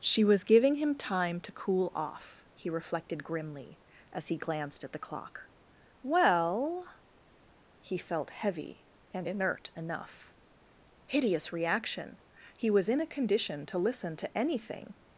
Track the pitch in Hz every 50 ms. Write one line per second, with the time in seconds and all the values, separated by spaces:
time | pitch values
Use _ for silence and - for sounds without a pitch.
0 | - - - 220 214 208 208 190 - - 220 226 240 277 294 285 302 294 285 285
1 | - - 196 185 180 175 170 175 - - - - - - 190 185 185 - - -
2 | 156 147 - - - - - - - - - - - 180 160 165 - - - 165
3 | - - 165 151 147 - 165 160 156 156 147 139 131 - 165 - - - - -
4 | - - - 185 - - 165 147 - - 156 151 147 143 - - - 135 - -
5 | - - 156 - - - - - - - - - - - - - - - - -
6 | - 254 311 359 349 220 180 170 165 170 180 220 277 320 349 359 359 - - -
7 | - _ _ - _ _ - _ - - - - - _ _ - - - 190 175
8 | - - 175 160 143 - - - - 208 170 170 - - - - - - - _
9 | - _ - 185 175 165 190 202 190 185 - - - - - 170 165 165 165 -
10 | - - - - - - - - - _ - - - - - - - - - -
11 | - - - 294 277 214 175 156 - - - 170 165 165 180 220 214 - - 185
12 | 151 - - - - - - - - - - - - 220 202 202 - 208 240 302
13 | 320 - - 294 254 214 196 - - - 156 147 143 - - 180 175 226 254 -
14 | - 170 160 - - - - - 254 320 330 226 - - - - - - 202 -
15 | - - -